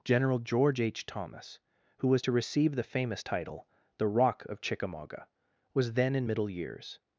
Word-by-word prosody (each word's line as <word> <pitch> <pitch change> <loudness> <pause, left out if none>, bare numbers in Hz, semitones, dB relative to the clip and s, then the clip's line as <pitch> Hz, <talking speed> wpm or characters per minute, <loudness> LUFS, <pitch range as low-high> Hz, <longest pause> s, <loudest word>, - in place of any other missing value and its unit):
General 125 +1 +4
George 120 +3 +3
H. 110 -2 -2
Thomas, - - -10 0.4
who - - +1
was 130 -1 +4
to 130 - 0
receive 140 +5 +2
the 120 - -1
famous 125 -6 -2
title, - - -6 0.3
"The 110 - +1
Rock 120 +2 +3
of - - -10
Chickamauga," - - -6 0.5
was 120 -4 +1
then 130 +2 +3
in 125 -4 0
middle 110 -2 0
years. 90 -3 -9
125 Hz, 165 wpm, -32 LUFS, 115-130 Hz, 0.5 s, General